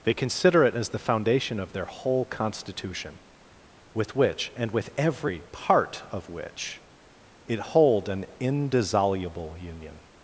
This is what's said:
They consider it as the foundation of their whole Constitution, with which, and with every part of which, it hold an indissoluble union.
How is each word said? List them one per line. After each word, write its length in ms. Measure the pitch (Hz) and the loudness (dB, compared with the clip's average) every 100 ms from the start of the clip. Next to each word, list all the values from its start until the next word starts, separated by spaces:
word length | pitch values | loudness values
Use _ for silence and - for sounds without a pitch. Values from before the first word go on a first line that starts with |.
They 100 | - | 0
consider 500 | 110 127 - 180 175 | 0 -2 4 4 6
it 120 | 127 | 6
as 140 | 117 110 | 4 -4
the 100 | - | -4
foundation 600 | - 113 107 135 - 110 | 0 2 4 2 0 -4
of 140 | 92 | -4
their 120 | 98 | -6
whole 400 | 87 - 131 131 | -8 -6 -2 -2
Constitution, 920 | 123 - 110 - - - 98 90 - - - - - - - - - | -2 -4 -4 -4 -10 -8 -8 -8 -10 -16 -20 -20 -20 -20 -20 -20 -6
with 220 | 113 107 | -2 0
which, 360 | 135 120 - - | 4 4 4 -8
and 160 | - 117 | -4 -2
with 180 | 110 - - | -2 -2 0
every 440 | 156 - 147 87 - | 0 0 -4 -6 -10
part 500 | - - 175 95 - - | -8 2 4 2 -8 -10
of 180 | 98 - | -10 -8
which, 500 | 85 - - - - - - - - - - - | -10 -10 -10 -10 -12 -18 -20 -20 -20 -20 -20 -6
it 120 | 113 | -6
hold 480 | - 160 147 107 95 | 2 6 6 4 0
an 180 | 98 - - | -6 -6 -4
indissoluble 1160 | 127 143 139 127 98 104 98 98 87 85 80 82 | -2 0 2 2 2 2 2 0 -4 -8 -10 -10
union. 360 | 87 82 78 76 - - | -12 -12 -14 -16 -20 -20